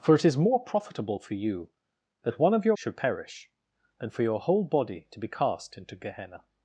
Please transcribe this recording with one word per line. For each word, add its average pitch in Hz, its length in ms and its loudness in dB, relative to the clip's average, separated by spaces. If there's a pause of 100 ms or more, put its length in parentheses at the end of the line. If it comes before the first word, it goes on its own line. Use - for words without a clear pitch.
For 156 140 8
it 147 100 0
is 143 100 6
more 220 240 4
profitable 107 600 -4
for - 160 -8
you 98 340 -4 (540)
that - 160 -2
one 185 160 6
of 208 100 0
your 220 100 4
should - 200 -6
perish, - 540 -4 (500)
than 117 120 -8
for - 100 -4
your 110 180 0
whole 190 240 2
body 123 480 -2
to - 80 -18
be 110 80 -6
cast - 500 -4
into 95 180 -16
Gehenna. 92 460 -14 (240)